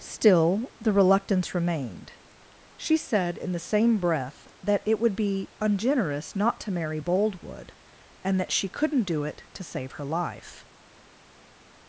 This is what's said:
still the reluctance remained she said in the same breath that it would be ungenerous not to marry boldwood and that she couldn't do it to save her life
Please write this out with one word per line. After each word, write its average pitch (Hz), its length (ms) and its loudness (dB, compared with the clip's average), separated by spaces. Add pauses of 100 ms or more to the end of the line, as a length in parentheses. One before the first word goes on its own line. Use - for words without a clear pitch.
still 185 800 4
the 214 100 2
reluctance 190 600 4
remained 160 600 -4 (640)
she - 220 0
said 175 400 0
in - 140 -4
the 180 80 -2
same 220 400 2
breath 156 480 -2 (160)
that 202 200 0
it 214 160 0
would 220 160 2
be 196 360 -2 (100)
ungenerous 208 720 0
not 202 260 0
to 208 100 -6
marry 156 280 -4
boldwood 170 760 -2 (500)
and 190 160 2
that - 100 -4
she - 200 -2
couldn't 285 340 0
do 151 220 0
it - 260 -8
to - 100 -16
save 135 320 -8
her 147 120 -8
life 147 600 -6 (1200)